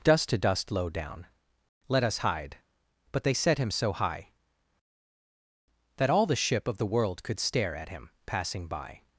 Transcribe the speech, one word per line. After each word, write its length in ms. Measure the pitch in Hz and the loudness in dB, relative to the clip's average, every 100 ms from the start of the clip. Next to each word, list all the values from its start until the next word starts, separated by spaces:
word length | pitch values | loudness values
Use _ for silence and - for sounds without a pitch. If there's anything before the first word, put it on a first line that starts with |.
Dust 260 | 156 160 - | 6 4 4
to 80 | 110 | 2
dust 340 | 101 95 - | 2 2 0
low 180 | 98 90 | -2 -2
down 380 | 82 76 87 90 _ _ _ _ _ - | -4 -8 -12 -16 _ _ _ _ _ -2
let 140 | 131 | 0
us 140 | 117 - | 2 0
hide! 400 | 107 80 71 - _ _ _ _ _ | -2 -2 -8 -16 _ _ _ _ _
but 120 | 143 | -2
they 100 | 139 | 0
set 240 | 131 170 143 | 2 2 2
him 120 | 117 | 0
so 220 | - 113 | 0 -2
high 380 | 92 92 80 - _ _ _ _ _ _ _ _ _ _ _ _ _ _ _ _ - | 0 -2 -2 -12 _ _ _ _ _ _ _ _ _ _ _ _ _ _ _ _ -2
That 140 | 131 | 2
all 160 | 180 214 | 4 4
the 100 | 131 | 2
ship 320 | - 117 - | 2 0 0
of 100 | 104 | -2
the 80 | 104 | 0
world 360 | 117 107 90 | 2 0 -2
could 180 | - 107 | -6 -4
stare 360 | - 127 95 76 | -2 0 -2 -4
at 120 | 78 | -10
him, 200 | 82 - _ | -12 -14 _
passing 440 | - 101 87 95 82 | -6 -4 -4 -6 -6
by. 340 | 78 65 - _ | -8 -10 -16 _